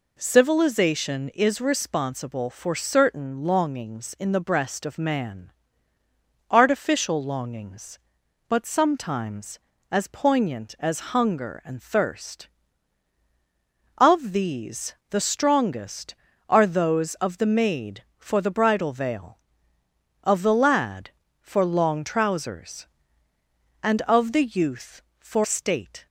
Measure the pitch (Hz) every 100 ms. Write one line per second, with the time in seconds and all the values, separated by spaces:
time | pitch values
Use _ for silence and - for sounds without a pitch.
0 | _ _ - 247 254 320 330 220 175 151
1 | - 135 139 - 214 208 254 285 - 170
2 | 131 127 139 135 123 - 180 160 - 269
3 | 269 147 135 135 156 185 165 131 110 110
4 | - - 196 190 175 170 131 - 151 -
5 | 160 147 117 95 87 _ _ _ _ _
6 | _ _ _ _ _ 226 254 277 - 302
7 | - 156 135 135 120 117 101 98 - -
8 | _ _ _ _ _ 233 - - 311 285
9 | - 131 110 104 - - _ _ _ 196
10 | - - 285 269 196 120 110 - 160 160
11 | - 247 226 156 117 76 - 127 - 220
12 | 135 - - - - _ _ _ _ _
13 | _ _ _ _ _ _ _ _ _ -
14 | 277 349 240 190 185 131 107 110 - -
15 | _ 208 - - 285 285 226 120 98 -
16 | - - _ _ - 214 208 175 165 160
17 | 160 - 185 175 214 214 226 151 107 98
18 | _ _ - 214 190 185 226 214 160 131
19 | 131 107 82 - _ _ _ _ _ _
20 | _ _ - 190 208 220 269 247 113 95
21 | 95 _ _ _ _ 202 180 170 165 151
22 | 147 226 214 175 123 87 - - - _
23 | _ _ _ _ _ _ _ _ 214 220
24 | - 233 233 302 254 185 156 123 - -
25 | _ _ - 220 214 - - 151 90 -
26 | _